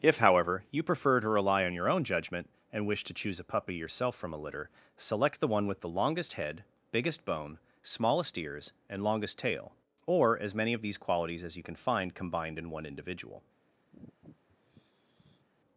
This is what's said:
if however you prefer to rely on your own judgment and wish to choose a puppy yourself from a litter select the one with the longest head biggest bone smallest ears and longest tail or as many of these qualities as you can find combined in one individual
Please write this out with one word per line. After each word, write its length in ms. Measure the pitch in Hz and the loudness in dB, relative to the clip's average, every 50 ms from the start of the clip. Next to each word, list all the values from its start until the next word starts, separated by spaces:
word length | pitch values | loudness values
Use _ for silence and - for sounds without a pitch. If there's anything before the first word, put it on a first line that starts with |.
if 160 | 131 156 151 | 6 4 6
however 480 | - 117 101 92 90 85 85 92 95 - _ | 8 8 8 8 8 6 4 0 -2 -4 _
you 100 | - 147 | -4 -4
prefer 380 | 160 - 170 - - 139 127 123 | 0 0 -2 2 4 4 4 4
to 100 | 107 110 | 4 2
rely 340 | 107 104 98 98 98 98 92 | 2 4 4 4 4 4 2
on 120 | 90 90 | 2 0
your 140 | 87 90 113 | 0 0 2
own 140 | 170 190 143 | 2 0 0
judgment 460 | - 95 85 82 - 90 87 73 - _ _ _ _ - | 0 0 -2 -2 -2 -6 -8 -8 -10 _ _ _ _ -4
and 140 | 110 104 | -4 -2
wish 160 | 101 104 - - | 0 -2 -2 -4
to 100 | - - | -6 -6
choose 260 | - - 104 92 - | -4 -4 -4 -4 -6
a 40 | 90 | -6
puppy 320 | - - 107 - - 90 | -2 -2 -2 -2 -2 -6
yourself 400 | 85 82 80 - - 127 123 120 | -6 -6 -6 -2 0 0 -2 -2
from 180 | - - 87 78 | -4 -8 -6 -6
a 40 | |
litter 340 | 76 76 73 71 73 76 - _ - - _ _ | -6 -8 -8 -8 -8 -10 -10 _ -20 -20 _ _
select 420 | - - - 110 104 131 147 - - | -6 -2 -2 2 2 2 2 2 0
the 80 | - | 0
one 200 | 135 107 104 101 | 2 2 2 2
with 140 | 101 95 - | 2 -2 -4
the 80 | - 85 | -6 -4
longest 440 | 85 92 107 139 160 175 165 - - | 0 0 2 2 0 -2 -4 -6 -4
head 300 | - 80 73 78 87 101 _ _ _ _ _ | -4 -4 -4 -6 -8 -14 _ _ _ _ _
biggest 320 | - 113 127 165 151 - _ | -2 0 0 0 -4 -4 _
bone 360 | - 85 78 73 73 80 - _ _ _ _ _ | -4 -2 -2 -4 -8 -12 -14 _ _ _ _ _
smallest 540 | - - - 113 113 135 175 165 - - | -6 -2 2 2 2 2 2 0 -2 -4
ears 360 | 90 80 73 71 73 - - _ _ _ _ | -6 -6 -6 -8 -8 -10 -12 _ _ _ _
and 140 | 104 98 101 | -6 -2 0
longest 340 | 107 110 110 104 98 - | 2 2 2 0 -4 -4
tail 380 | - - 123 90 64 - - - _ _ _ _ _ _ | -2 -2 -2 -2 -2 -6 -14 -20 _ _ _ _ _ _
or 320 | - 180 175 135 113 113 - | 2 4 6 6 6 4 2
as 160 | 101 101 95 | -2 -4 -2
many 180 | 110 110 113 120 | 0 0 0 0
of 80 | 110 | -2
these 160 | 110 104 98 | -2 -4 -6
qualities 460 | - - - 90 85 85 82 85 82 90 | -4 0 2 2 2 2 -2 -4 -6 -8
as 120 | 85 80 | -10 -10
you 80 | 90 82 | -10 -10
can 120 | - 85 | -10 -12
find 400 | - - 127 120 104 92 90 - | -4 -2 0 0 0 0 -2 -6
combined 420 | - 95 87 82 85 80 80 80 | -6 -6 -4 -2 -4 -4 -4 -6
in 140 | 80 82 85 | -8 -8 -8
one 160 | 80 78 78 | -8 -8 -8
individual 560 | 73 69 71 71 87 90 - - 55 50 - _ _ _ _ _ _ _ _ _ _ - - - - _ _ - - - _ _ _ _ _ _ _ _ - _ _ _ _ _ _ _ _ _ _ _ _ _ _ _ _ _ _ _ | -8 -10 -10 -8 -8 -8 -8 -10 -14 -16 -18 _ _ _ _ _ _ _ _ _ _ -20 -20 -20 -20 _ _ -20 -20 -20 _ _ _ _ _ _ _ _ -20 _ _ _ _ _ _ _ _ _ _ _ _ _ _ _ _ _ _ _